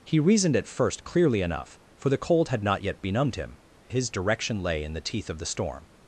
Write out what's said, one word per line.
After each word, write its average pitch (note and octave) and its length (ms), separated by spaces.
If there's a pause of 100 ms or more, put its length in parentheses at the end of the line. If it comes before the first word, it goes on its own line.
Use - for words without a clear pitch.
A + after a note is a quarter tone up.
He - 160
reasoned F3+ 360
at F#2+ 120
first - 360
clearly D3 380
enough, D#2+ 380 (160)
for - 140
the C3+ 80
cold E3 320
had A2 140
not G2 180
yet F#2 200
benumbed A2+ 340
him. B1+ 240 (300)
His B2+ 200
direction G#2 520
lay E2 220
in D#2 100
the D#2+ 80
teeth - 280
of E2 80
the E2 80
storm. D2 420 (200)